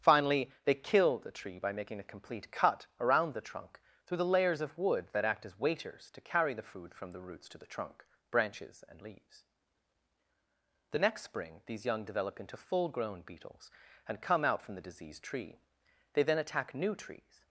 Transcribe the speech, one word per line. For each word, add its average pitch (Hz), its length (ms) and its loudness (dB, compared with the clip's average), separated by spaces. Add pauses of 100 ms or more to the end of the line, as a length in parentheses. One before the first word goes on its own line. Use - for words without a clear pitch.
Finally, 143 480 6 (160)
they 143 80 6
kill 151 460 4
the - 120 -12
tree 92 280 -10
by 101 120 -2
making 104 280 -6
a - 120 -14
complete 104 400 -10
cut - 360 2 (120)
around 139 340 4
the 110 140 -6
trunk - 320 -12 (280)
through 175 100 -2
the 180 160 2
layers 180 260 4
of 151 180 -6
wood 156 360 0
that 104 120 2
act 107 200 0
as 95 140 -14
waiters - 520 -2
to - 180 -18
carry 160 240 2
the 110 160 -10
food 87 240 -12
from 92 180 -10
the 92 100 -10
roots 90 260 -12
to - 100 -18
the - 100 -18
trunk, - 360 -10 (280)
branches 107 580 -2
and - 120 -20
leaves. - 440 -18 (1400)
The - 100 -2
next 113 220 0
spring 85 460 -10
these 110 180 -6
young 110 180 0
develop 98 360 -2
into - 180 -10
full 180 320 0
grown 107 320 -4
beetles, - 480 -16 (380)
and 110 140 -6
come 165 220 4
out 127 180 2
from 104 140 -10
the 92 120 -10
diseased 80 360 -14
tree. - 340 -8 (560)
They 147 100 4
then 156 160 4
attack 147 340 -4
new 185 220 -2
trees. - 440 -16 (100)